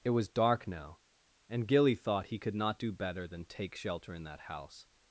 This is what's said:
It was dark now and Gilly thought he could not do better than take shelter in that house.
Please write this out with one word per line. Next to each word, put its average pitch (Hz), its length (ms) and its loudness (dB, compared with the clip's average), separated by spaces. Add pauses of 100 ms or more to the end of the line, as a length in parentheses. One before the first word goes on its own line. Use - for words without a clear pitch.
It 127 80 0
was 113 160 2
dark 117 400 2
now 78 300 -10 (540)
and 117 160 -2
Gilly 139 280 8
thought 101 320 0
he 110 120 -6
could 104 160 -2
not 107 240 0
do 113 140 -2
better 90 340 -6
than 85 160 -10
take - 320 -8
shelter 90 380 -6
in 82 100 -10
that 76 180 -12
house. - 460 -12 (220)